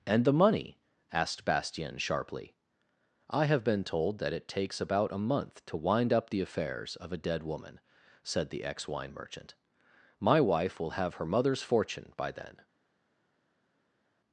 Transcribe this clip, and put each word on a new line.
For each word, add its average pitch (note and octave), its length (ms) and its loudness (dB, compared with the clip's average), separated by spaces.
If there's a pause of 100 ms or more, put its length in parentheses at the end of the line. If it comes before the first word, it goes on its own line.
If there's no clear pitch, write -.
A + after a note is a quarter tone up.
"And A2+ 200 4
the C#3 80 6
money?" D#3+ 440 4 (340)
asked - 340 -2
Bastien C#2+ 520 -2
sharply. C2+ 580 -4 (760)
"I D3 160 2
have C#3+ 180 4
been G#2 200 2
told F2 360 0
that D2 140 -2
it E2 140 -6
takes - 340 -4
about G2+ 300 0
a G2 60 -4
month A2 500 -4
to - 100 -6
wind G#2+ 340 2
up A2+ 180 2
the G2 120 0
affairs C2+ 540 -4
of F2 180 -10
a F2+ 40 -6
dead E2 260 -2
woman," D#2 360 -8 (440)
said D#2 260 -2
the - 140 -6
ex C#2+ 240 -8
wine C#2 260 -6
merchant. - 420 -14 (640)
"My B2+ 220 6
wife F#2 380 2
will D#2+ 120 -4
have F2+ 240 -2
her E2+ 100 -4
mother's B2 380 0
fortune - 540 0
by C#2 140 -4
then. - 300 -14 (1700)